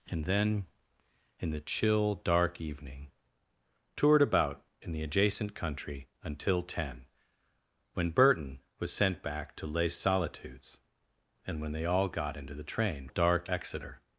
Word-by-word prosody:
and 80 Hz, -4 st, -4 dB
then, 105 Hz, +1 st, +2 dB, 0.7 s
in -, -, -2 dB
the 75 Hz, -1 st, -4 dB
chill, 105 Hz, +6 st, +2 dB
dark 85 Hz, -1 st, +2 dB
evening, 70 Hz, -3 st, -9 dB, 0.8 s
toured 150 Hz, 0 st, +7 dB
about 70 Hz, -, +2 dB, 0.2 s
in 85 Hz, -, -7 dB
the 80 Hz, -1 st, -4 dB
adjacent 100 Hz, +6 st, +2 dB
country 70 Hz, -5 st, -6 dB, 0.2 s
until 90 Hz, +5 st, -1 dB
ten, 70 Hz, -8 st, -5 dB, 0.9 s
when 85 Hz, -1 st, 0 dB
Burton 80 Hz, -, +4 dB, 0.2 s
was -, -, -1 dB
sent 95 Hz, -4 st, +2 dB
back 75 Hz, -1 st, -6 dB
to -, -, -7 dB
Les 85 Hz, +2 st, +1 dB
Solitudes 85 Hz, -7 st, -1 dB, 0.7 s
and 75 Hz, -, -5 dB
when 75 Hz, 0 st, -4 dB
they 80 Hz, +2 st, -3 dB
all 95 Hz, +3 st, +3 dB
got 80 Hz, -4 st, -4 dB
into 70 Hz, 0 st, -10 dB
the 75 Hz, -, -9 dB
train 75 Hz, -7 st, -2 dB
dark 85 Hz, +5 st, +2 dB
Exeter. 90 Hz, -1 st, -5 dB
85 Hz, 140 wpm, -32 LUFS, 75-95 Hz, 0.9 s, toured